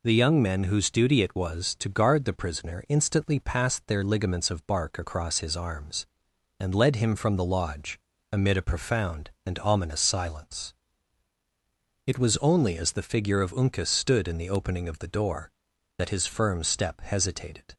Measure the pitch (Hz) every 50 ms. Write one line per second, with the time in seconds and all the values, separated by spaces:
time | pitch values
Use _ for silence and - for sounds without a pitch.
0 | - 120 113 113 123 139 165 151 113 95 95 95 98 92 101 104 95 - - -
1 | 123 127 147 123 95 90 - 92 90 82 80 85 95 - - _ - 101 98 -
2 | 107 120 151 156 131 104 - - - 90 80 - - 82 82 95 - - 147 151
3 | - - - 156 - - 151 135 _ - - 127 123 127 - - _ - 107 101
4 | 98 101 107 104 107 95 90 87 - - 90 82 _ - 104 90 80 80 - -
5 | 85 - - 92 85 82 - - 85 78 71 85 87 85 80 76 76 78 - -
6 | - _ _ _ _ _ _ _ _ _ _ _ 95 92 92 101 120 147 143 104
7 | 113 113 107 - - 113 101 90 90 90 92 92 87 82 76 76 76 - - _
8 | _ _ _ _ _ _ - 101 98 98 98 95 - - - - - - 117 113
9 | 104 87 82 78 78 - - _ _ 95 87 - - 104 107 101 87 80 73 -
10 | - - - 92 87 85 78 76 82 _ - - - - _ _ _ _ _ _
11 | _ _ _ _ _ _ _ _ _ _ _ _ _ _ _ _ _ _ _ _
12 | _ - 127 127 127 117 104 - - 147 175 180 139 98 85 - 87 - - 104
13 | - - - 117 104 101 98 98 95 87 - 131 127 131 - - 82 - - -
14 | - - 131 110 87 87 82 82 85 90 98 98 - - 92 87 87 85 78 -
15 | - 87 - 104 107 98 82 67 - - _ _ _ _ _ _ _ _ _ -
16 | 90 - 104 92 - - - - 110 104 92 85 78 - - - 101 82 - -
17 | - - 104 98 90 92 - - - 82 78 - _ - -